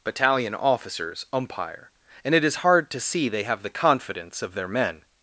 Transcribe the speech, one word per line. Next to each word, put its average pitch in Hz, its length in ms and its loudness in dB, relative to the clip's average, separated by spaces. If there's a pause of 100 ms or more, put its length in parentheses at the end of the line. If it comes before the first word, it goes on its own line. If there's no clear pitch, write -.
Battalion 127 520 0
officers 95 760 -2
umpire, 95 600 -6 (320)
and 143 120 2
it 156 100 4
is 147 120 0
hard 175 340 4
to 127 100 -6
see 151 280 -2
they 104 140 -2
have 107 200 -4
the 101 60 -6
confidence 101 720 0
of 92 120 -8
their 95 120 -4
men. 95 360 -2 (200)